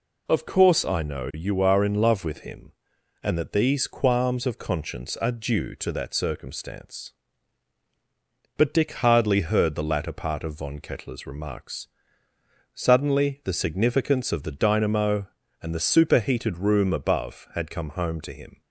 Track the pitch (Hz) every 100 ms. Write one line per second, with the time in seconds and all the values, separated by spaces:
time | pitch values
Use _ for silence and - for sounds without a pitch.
0 | _ _ - 160 - 185 190 165 69 87
1 | 76 69 65 78 92 95 95 98 101 104
2 | 113 107 80 76 - - 60 _ _ _
3 | _ _ 107 85 80 104 127 139 - -
4 | 127 123 127 127 123 113 - 85 76 62
5 | 62 - 120 120 - 107 60 - - 73
6 | 64 - 87 76 69 - 67 52 50 -
7 | - _ _ _ _ _ _ _ _ _
8 | _ _ _ _ _ - - 160 156 -
9 | 120 117 107 101 82 104 82 76 78 76
10 | 80 - 80 76 80 76 73 73 - 71
11 | - 64 - 71 76 55 - - - _
12 | _ _ _ _ _ _ _ - - 127
13 | 143 139 143 135 - 87 90 80 117 131
14 | - 131 - 78 78 69 107 107 107 107
15 | 107 104 101 _ _ _ 82 82 - 165
16 | 165 131 107 123 113 85 101 104 98 80
17 | 95 80 62 - - 87 82 - 78 92
18 | 85 82 73 69 - - _